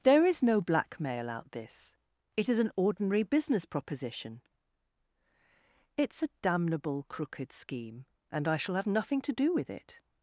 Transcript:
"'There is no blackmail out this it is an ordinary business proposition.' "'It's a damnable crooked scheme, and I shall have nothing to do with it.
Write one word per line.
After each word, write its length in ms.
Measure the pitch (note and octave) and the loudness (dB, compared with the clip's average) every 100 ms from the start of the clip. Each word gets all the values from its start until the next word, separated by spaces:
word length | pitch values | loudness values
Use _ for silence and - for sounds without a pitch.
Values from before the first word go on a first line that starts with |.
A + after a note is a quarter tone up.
"'There 220 | C4 D4 | 8 8
is 160 | F4 E4+ | 6 4
no 200 | A#3+ G#3+ | 4 4
blackmail 680 | F3 D#3+ - - C#3+ A#2+ A#2+ | 2 0 0 -6 -4 -4 -6
out 220 | A#2 C3+ | -8 -10
this 440 | A#2+ A2 - - _ _ _ _ | -12 -12 -16 -18 _ _ _ _
it 140 | - G#3+ | -2 0
is 80 | A3+ | 2
an 140 | A3 - | 2 2
ordinary 460 | F#3+ G3+ G3 G#3 | 0 0 0 0
business 420 | G#3+ D4 - A3 | 2 0 2 -2
proposition.' 760 | - D3 - C3+ B2 - A2+ A#2 _ _ _ _ _ _ _ _ _ _ _ _ _ _ _ - | 0 -8 -6 -6 -6 -8 -12 -16 _ _ _ _ _ _ _ _ _ _ _ _ _ _ _ -2
"'It's 260 | D4 - | -2 -2
a 60 | D#4 _ | -6 _
damnable 640 | F#3 F3 E3+ D#3+ D#3 C#3 - | 0 2 2 0 -2 -6 -6
crooked 420 | - D3+ - C3 | -8 -8 -6 -10
scheme, 540 | - - B2+ A2+ A2+ C3+ _ _ | -10 -10 -8 -8 -14 -18 _ _
and 160 | D3+ D3 | -2 0
I 80 | |
shall 200 | D#3 - | 0 0
have 120 | F#3 G3+ | -2 0
nothing 340 | G#3 - C#4 | 0 0 -4
to 100 | - | -2
do 200 | A#3+ D4 | 0 0
with 160 | F4 C#3 | 0 -4
it. 300 | G2 - - _ _ | -10 -14 -20 _ _